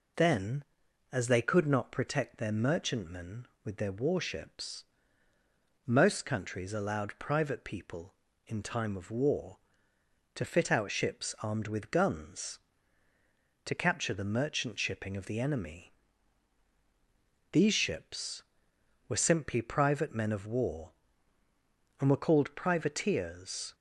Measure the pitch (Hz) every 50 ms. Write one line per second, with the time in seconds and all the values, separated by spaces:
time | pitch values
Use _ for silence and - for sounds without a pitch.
0 | _ _ _ - 165 170 147 98 95 104 127 147 - _ _ _ _ _ _ _
1 | _ _ - 127 120 120 127 120 - - - 180 160 147 139 123 110 - - -
2 | 113 - - 143 123 - - - 117 107 107 107 113 131 165 196 - - 147 117
3 | 90 80 90 90 85 87 101 120 123 _ _ _ _ 110 101 - 104 98 95 101
4 | 120 156 185 175 - - - 78 - - _ - - - - - - _ _ _
5 | _ _ _ _ _ _ _ _ _ _ _ _ _ _ _ _ _ - 120 131
6 | 165 208 208 - - - 135 101 85 - - 98 90 95 107 107 101 104 107 107
7 | 104 104 - _ - - 143 156 160 143 123 - _ - - 95 - - - 85
8 | 85 - _ _ _ _ _ _ _ - 113 107 98 - - 120 113 107 101 92
9 | 87 - 113 120 135 147 113 78 - 92 92 _ _ _ _ _ _ _ _ _
10 | _ _ _ _ _ _ _ - 123 - - 175 156 - 165 123 104 95 - -
11 | - 101 - _ - - - - - 107 107 110 104 107 107 107 101 - - 165
12 | 196 180 98 76 76 80 - - - - - - _ _ _ _ _ _ _ _
13 | _ _ _ _ _ _ _ _ _ _ _ _ _ - 131 - - 175 180 165
14 | - - 107 98 98 101 104 120 143 156 - - - 123 101 - - - 95 -
15 | - 98 98 98 95 - 107 110 123 143 151 123 87 76 78 87 - _ _ _
16 | _ _ _ _ _ _ _ _ _ _ _ _ _ _ _ _ _ _ _ _
17 | _ _ _ _ _ _ _ _ _ _ - 147 196 220 196 - - - 82 76
18 | - _ - - - - - - - _ _ _ _ _ _ _ _ _ _ _
19 | _ _ 120 - - - 170 165 143 - - 120 110 - - - 143 143 147 143
20 | 160 139 - 110 110 107 107 98 98 107 113 127 123 90 76 80 80 - _ _
21 | _ _ _ _ _ _ _ _ _ _ _ _ _ _ _ _ _ _ _ _
22 | 139 139 139 - - - 160 147 139 - - - - 180 175 165 - 151 - -
23 | - 214 180 117 90 85 87 90 92 - - - - - - _